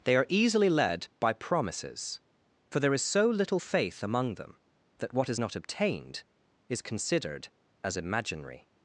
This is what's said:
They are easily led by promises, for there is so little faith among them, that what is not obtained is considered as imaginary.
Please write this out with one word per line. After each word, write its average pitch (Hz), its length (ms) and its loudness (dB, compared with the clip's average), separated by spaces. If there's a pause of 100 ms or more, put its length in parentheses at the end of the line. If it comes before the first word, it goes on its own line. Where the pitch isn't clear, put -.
They 127 120 6
are 131 140 6
easily 208 400 4
led 107 380 2 (120)
by 117 140 4
promises, - 840 -4 (520)
for 151 80 0
there 139 140 4
is 135 100 0
so 214 260 2
little 196 300 0
faith 139 460 -2
among 117 340 0
them, - 200 -14 (420)
that - 140 -6
what 127 160 0
is 117 120 -2
not 117 180 -2
obtained 85 680 -4 (440)
is 123 140 -4
considered 92 680 -4 (340)
as 92 140 -4
imaginary. 85 720 -6 (160)